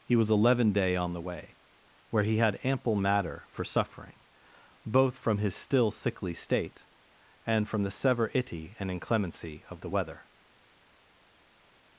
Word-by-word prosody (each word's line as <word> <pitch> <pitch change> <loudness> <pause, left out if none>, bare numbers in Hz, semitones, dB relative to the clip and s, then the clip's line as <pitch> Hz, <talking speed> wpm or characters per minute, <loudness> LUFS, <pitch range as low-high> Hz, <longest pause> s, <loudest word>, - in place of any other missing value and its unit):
He 120 - +2
was 115 -2 +4
eleven 115 +1 +5
day 95 -2 +2
on 90 -1 -1
the 85 - -6
way, 90 +1 -9 0.5
where 105 -2 +2
he 110 +1 +1
had 110 -3 +3
ample 130 -4 +1
matter 100 -3 0
for - - -5
suffering, - - -3 0.7
both 130 +2 +4
from 110 -5 0
his 105 -2 -1
still 120 -6 +3
sickly 90 -2 -3
state, - - -2 0.6
and 110 -2 +2
from 105 -2 -1
the 100 - -2
sever 120 -3 +2
ity 100 -8 -3
and 95 -1 -4
inclemency 90 -4 -3
of - - -12
the - - -7
weather. - - -4
105 Hz, 150 wpm, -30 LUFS, 95-115 Hz, 0.7 s, eleven